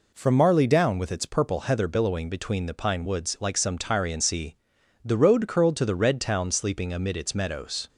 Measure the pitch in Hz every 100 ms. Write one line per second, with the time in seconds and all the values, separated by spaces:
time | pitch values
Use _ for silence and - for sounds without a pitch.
0 | _ - 131 131 170 170 127 151 165 92
1 | 90 87 - - 151 87 - 120 90 110
2 | 110 87 82 92 - 98 87 - 104 90
3 | 87 92 87 - 101 95 101 90 - 107
4 | 87 80 - 85 73 _ _ _ _ _
5 | 113 110 165 240 220 - 170 151 113 90
6 | 113 135 - 101 90 - 104 95 90 87
7 | 95 85 76 98 95 73 67 - -